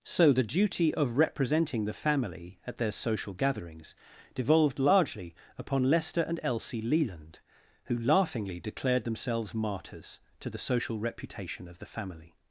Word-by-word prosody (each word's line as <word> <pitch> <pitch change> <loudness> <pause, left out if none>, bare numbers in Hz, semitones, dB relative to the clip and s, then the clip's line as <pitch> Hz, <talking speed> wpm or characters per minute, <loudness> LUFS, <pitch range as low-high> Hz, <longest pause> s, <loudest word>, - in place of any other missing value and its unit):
So 160 -5 +5
the 130 0 +3
duty 170 - +2
of 135 -5 0
representing 150 -5 +2
the 105 - -3
family 120 - -2
at 125 - -8
their 115 -3 0
social 105 -1 -2
gatherings 85 - -3 0.4
devolved 145 +2 +3
largely 135 - +3 0.2
upon 135 -1 0
Lester 165 +2 +3
and 165 0 -2
Elsie 120 0 -2
Leland, 110 - -1 0.5
who 120 - -1
laughingly 115 - +1
declared 125 +5 -1
themselves 115 -1 -3
martyrs 105 -4 -6 0.2
to - - -5
the - - -8
social 120 -2 -1
reputation 105 -4 -6
of 85 0 -16
the - - -10
family. 85 -6 -9
120 Hz, 145 wpm, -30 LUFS, 105-145 Hz, 0.5 s, So